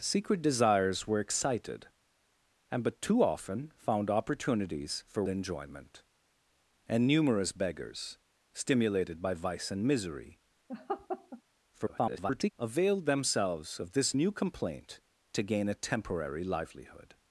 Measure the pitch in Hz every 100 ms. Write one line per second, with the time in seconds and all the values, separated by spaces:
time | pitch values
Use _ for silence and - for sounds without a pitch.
0 | - 202 - 202 151 123 117 101 95 92
1 | - 107 101 - 147 113 - 55 - _
2 | _ _ _ _ _ _ _ 127 117 -
3 | - 233 131 76 - 101 156 _ - 107
4 | 104 104 - 147 - 110 92 76 73 -
5 | - - 98 95 95 80 71 69 69 -
6 | _ _ _ _ _ _ _ _ - 113
7 | 123 156 147 107 90 - 92 76 57 -
8 | - - _ _ _ - - 131 110 98
9 | 87 82 92 87 90 85 - 98 120 139
10 | 92 71 58 - _ _ _ 254 - -
11 | - - - 240 _ _ _ _ 107 -
12 | 113 - 101 - 208 - 117 127 196 196
13 | 147 139 131 123 95 82 76 - - 139
14 | 135 135 180 208 190 - 98 69 - -
15 | _ _ _ - 98 104 104 101 - 117
16 | - 90 71 76 92 82 82 71 - -
17 | - - _